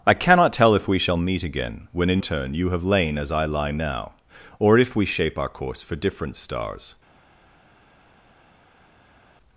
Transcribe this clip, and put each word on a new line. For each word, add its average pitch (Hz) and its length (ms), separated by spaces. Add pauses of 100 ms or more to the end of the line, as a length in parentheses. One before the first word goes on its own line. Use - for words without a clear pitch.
I 104 100
cannot 175 360
tell 113 220
if 98 140
we 98 100
shall 87 200
meet 90 260
again 65 480
when 87 180
in 92 140
turn 71 380
you 90 160
have 87 120
lain 87 360
as 73 120
I 78 140
lie 73 260
now, 71 420 (460)
or 107 200
if 123 160
we 107 100
shape 82 320
our 71 120
course - 340
for - 120
different 80 400
stars. 55 600 (2500)